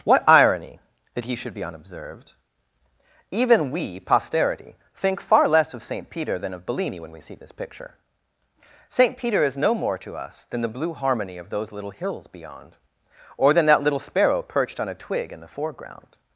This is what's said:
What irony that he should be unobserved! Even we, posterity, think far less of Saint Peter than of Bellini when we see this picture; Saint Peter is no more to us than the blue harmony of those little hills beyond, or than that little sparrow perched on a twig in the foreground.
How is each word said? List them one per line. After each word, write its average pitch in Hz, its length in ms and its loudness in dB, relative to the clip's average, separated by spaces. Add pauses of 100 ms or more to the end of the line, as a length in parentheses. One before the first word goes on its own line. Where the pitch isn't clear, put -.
What 247 240 4
irony 104 520 6 (340)
that 117 120 -6
he 123 100 -4
should 117 180 -8
be 98 100 -8
unobserved! 82 720 -12 (960)
Even 214 400 2
we, 123 300 -6
posterity, 117 760 0 (200)
think 190 260 -2
far 269 260 4
less 156 280 2
of 113 80 -12
Saint 98 260 -10
Peter 110 300 -4
than 95 160 -6
of 90 100 -16
Bellini 127 340 -4
when 82 120 -12
we 80 100 -16
see 95 140 -14
this - 160 -20
picture; - 480 -12 (920)
Saint 247 260 4
Peter 214 280 0
is 135 120 0
no 165 200 2
more 110 240 -2
to 92 160 -12
us 73 340 -12
than 120 120 -4
the 113 140 -4
blue 156 180 -6
harmony 117 440 -2
of 87 140 -14
those 107 200 -4
little 101 200 -8
hills 131 340 -8
beyond, 76 520 -18 (600)
or 139 160 6
than 156 140 4
that 143 160 6
little 143 160 2
sparrow 127 420 0
perched - 380 -4
on 107 100 -4
a 92 60 -8
twig 110 360 -6
in 85 80 -14
the 82 80 -18
foreground. 139 720 -12 (180)